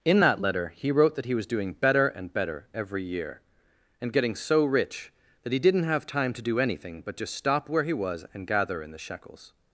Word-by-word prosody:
In 180 +5 +6
that 175 - +6
letter 90 -4 -1
he 140 +11 -1
wrote 150 +1 +5
that 135 - -5
he 125 - -1
was 110 -4 -2
doing 100 -5 -3
better 135 +1 +5
and 95 -7 -11
better - - -4
every 100 -3 -5
year, 90 -1 -7 0.6
and 120 -1 -5
getting 120 -5 +2
so 155 -1 +3
rich 135 -2 -1 0.3
that 120 - -7
he 130 - +3
didn't 185 +3 +5
have 155 -2 0
time 135 -3 -1
to 120 - -11
do 115 0 -1
anything 90 -10 -2
but - - -9
just - - -6
stop 140 +1 0
where 160 0 +1
he 165 +2 -1
was 90 - -4
and 95 -3 -12
'gather 100 -6 0
in 75 0 -14
the 80 - -15
shekels.' 80 - -13
120 Hz, 230 wpm, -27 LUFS, 95-145 Hz, 0.6 s, In